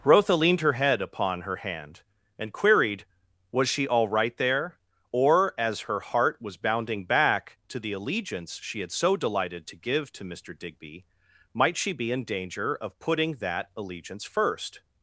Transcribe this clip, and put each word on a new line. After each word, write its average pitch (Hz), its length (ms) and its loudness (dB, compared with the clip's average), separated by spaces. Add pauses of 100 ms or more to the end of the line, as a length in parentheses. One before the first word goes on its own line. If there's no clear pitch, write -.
Rotha 185 300 8
leaned 170 280 4
her 151 120 4
head 127 260 2
upon 92 420 -2
her 92 160 -4
hand 80 440 -8 (380)
and 107 120 -8
queried. 143 540 2 (460)
Was 127 180 2
she 139 180 -2
all 117 200 4
right 110 300 0
there? 135 420 -2 (320)
Or, 156 480 4
as 113 220 -2
her 104 180 -4
heart 123 420 0
was 101 160 -10
bounding 110 480 -2
back 120 520 0 (120)
to 127 100 -8
the 107 140 -6
allegiance 101 720 -6
she - 160 -8
had 90 140 -6
so 190 240 0
delighted 95 500 -4
to - 100 -18
give 135 360 -4
to - 120 -14
Mister 87 280 -12
Digby, 80 520 -14 (480)
might 143 240 0
she 202 160 -4
be 120 200 -4
in 127 100 -2
danger 101 540 -6
of - 240 -12
putting 160 340 -2
that 95 400 -6
allegiance 95 480 -12
first? - 580 -4 (220)